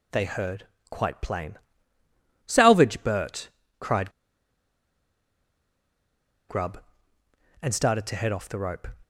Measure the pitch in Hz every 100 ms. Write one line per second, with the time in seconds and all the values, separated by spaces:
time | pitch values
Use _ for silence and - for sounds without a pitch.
0 | _ 113 95 - 95 95 - _ _ -
1 | 92 - - 92 78 - _ _ _ _
2 | _ _ _ _ - - 233 196 127 -
3 | 117 104 80 - - _ _ _ - 107
4 | 98 _ _ _ _ _ _ _ _ _
5 | _ _ _ _ _ _ _ _ _ _
6 | _ _ _ _ _ 104 90 101 - _
7 | _ _ _ _ _ - 147 - 127 110
8 | 104 101 110 98 - 101 95 87 - -